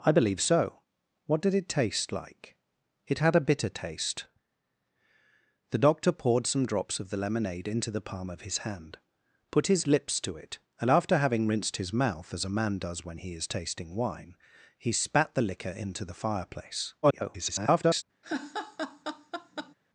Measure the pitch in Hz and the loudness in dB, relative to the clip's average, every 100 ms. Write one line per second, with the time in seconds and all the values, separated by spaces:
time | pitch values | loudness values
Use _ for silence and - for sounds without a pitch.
0 | - 156 110 95 - 165 104 - _ _ | 6 6 4 2 4 4 2 -4 _ _
1 | _ _ - 156 196 196 180 151 110 - | _ _ -2 0 2 0 0 0 0 0
2 | - 92 80 - - _ _ _ _ _ | -4 -6 -8 -18 -20 _ _ _ _ _
3 | - 139 156 165 139 143 101 - 87 78 | -4 2 4 4 2 2 0 -4 -8 -6
4 | - - - _ _ _ _ _ _ _ | -6 -6 -12 _ _ _ _ _ _ _
5 | _ _ _ _ _ _ _ 117 139 160 | _ _ _ _ _ _ _ 4 4 6
6 | 180 175 127 120 117 139 127 101 - - | 0 2 2 2 2 0 0 0 -2 -6
7 | 95 101 101 113 104 90 92 113 113 104 | -4 -4 -2 0 -2 -4 -2 -2 -2 -6
8 | - 95 92 85 95 - 110 95 80 - | -6 -8 -8 -10 -8 -6 -6 -8 -12 -18
9 | _ _ _ _ _ 156 143 185 - 143 | _ _ _ _ _ 0 2 2 4 2
10 | - - - 78 - - _ _ 120 156 | 2 -6 -4 -8 -12 -16 _ _ 4 4
11 | - 160 139 117 110 107 - - 92 113 | 4 2 4 2 2 2 -2 -4 -2 0
12 | 131 78 - 87 95 101 110 98 87 85 | 0 -2 -8 -6 -2 0 0 -2 -4 -8
13 | 85 85 92 85 - 95 82 - 85 95 | -10 -10 -10 -8 -6 -6 -6 -8 -6 -2
14 | 117 - - - _ - - _ 117 107 | -2 -4 -14 -20 _ -20 -20 _ -2 -2
15 | - 143 156 - 107 90 95 95 101 90 | 2 2 2 0 -2 -2 -8 -6 -6 -6
16 | 87 90 110 101 - - - - - _ | -10 -4 -2 -2 -4 -12 -10 -10 -10 _
17 | 147 - 101 92 - - 107 160 165 - | 2 2 -6 -6 -6 -2 2 4 4 0
18 | - _ - 294 - - - - 285 - | -4 _ -6 -6 -6 -10 -10 -10 -10 -8
19 | 302 - _ 339 - - 285 _ _ | -12 -12 _ -14 -12 -14 -14 _ _